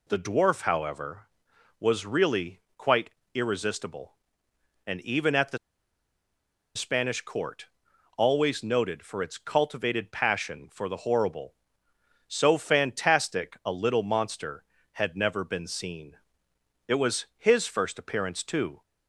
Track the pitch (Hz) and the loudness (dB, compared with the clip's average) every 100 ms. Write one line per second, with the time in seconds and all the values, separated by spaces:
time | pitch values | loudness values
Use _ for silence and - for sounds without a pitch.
0 | _ 98 90 113 190 151 - 82 76 71 | _ -4 0 2 4 2 0 0 -2 -8
1 | 73 101 _ _ _ _ _ _ 110 110 | -10 -12 _ _ _ _ _ _ 0 0
2 | 101 139 180 107 87 92 _ - - 120 | -2 0 2 2 -4 -12 _ -6 2 4
3 | - _ _ 123 120 98 104 101 87 73 | 2 _ _ -4 -2 0 -2 -4 -8 -10
4 | 65 _ _ _ _ _ _ _ - 92 | -16 _ _ _ _ _ _ _ -8 -8
5 | - 135 151 143 139 123 _ _ _ _ | -4 0 2 0 0 -6 _ _ _ _
6 | _ _ _ _ _ _ _ - - 127 | _ _ _ _ _ _ _ -12 -2 0
7 | 123 120 - 110 78 - - _ _ _ | 0 -4 -6 -6 -6 -10 -20 _ _ _
8 | _ - 120 143 151 - 110 123 104 78 | _ 2 4 4 2 0 0 0 0 -6
9 | - 101 90 - - 147 151 131 120 120 | -8 -6 -6 -8 0 0 0 -2 -2 -2
10 | 101 - 120 101 - 76 71 - 95 92 | -4 -2 0 0 -4 -10 -14 -8 -6 -6
11 | 120 120 101 80 65 _ _ _ _ _ | 0 2 2 -2 -14 _ _ _ _ _
12 | _ _ _ - 147 160 - 147 135 - | _ _ _ 2 4 4 2 2 2 0
13 | 170 156 - 92 82 - 104 90 113 120 | 4 4 2 -4 -6 -8 -6 0 2 2
14 | 101 110 107 - 80 71 _ _ _ - | 2 0 0 -6 -10 -10 _ _ _ -4
15 | 104 87 104 101 87 92 85 - 90 82 | -4 0 -2 0 -4 -6 -6 -8 -8 -10
16 | 76 - _ _ _ _ _ _ - 135 | -16 -20 _ _ _ _ _ _ -2 2
17 | 127 - - _ 214 233 - - 117 - | 2 0 -8 _ 4 4 2 -2 -2 -6
18 | - 107 95 87 - 165 92 71 _ _ | -6 -4 -4 -6 -4 -2 -2 -6 _ _